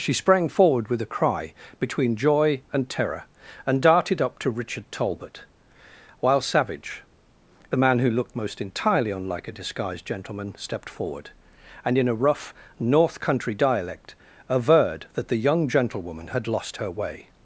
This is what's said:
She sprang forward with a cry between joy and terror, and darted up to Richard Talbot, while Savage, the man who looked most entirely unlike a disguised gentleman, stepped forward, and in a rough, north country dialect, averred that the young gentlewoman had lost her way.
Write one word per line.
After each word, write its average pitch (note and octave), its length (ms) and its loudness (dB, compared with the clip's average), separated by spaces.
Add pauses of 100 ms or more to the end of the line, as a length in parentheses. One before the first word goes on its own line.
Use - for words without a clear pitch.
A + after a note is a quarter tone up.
She - 120 -2
sprang F#3 360 4
forward C3+ 380 4
with A#2+ 160 0
a - 100 -8
cry F2 400 0 (240)
between B2+ 380 0
joy D3 480 2 (100)
and C3 160 -2
terror, E2+ 380 -4 (400)
and C3+ 160 0
darted E3+ 360 4
up B2+ 200 -2
to C#3+ 100 -2
Richard A#2 420 -8
Talbot, F2+ 540 -6 (720)
while C3 240 2
Savage, G#2+ 640 -2 (680)
the C#3 80 0
man B2+ 220 4
who B2 100 2
looked A2+ 260 -2
most G#2+ 260 -6
entirely A2+ 500 0
unlike F#2+ 360 -6
a - 40 -10
disguised F#2+ 560 -8
gentleman, G2+ 500 -8
stepped - 320 -10
forward, D2 440 -8 (520)
and B2 140 2
in B2+ 80 2
a A#2 80 0
rough, C3+ 360 0 (280)
north D3 400 2
country B2 340 -2
dialect, G2+ 640 -2 (340)
averred B2 640 4
that - 140 -6
the B2 100 0
young C#3+ 320 2
gentlewoman F2 600 -2
had A#2 180 -4
lost A2+ 300 -4
her G#2+ 120 -4
way. E2 400 -8 (160)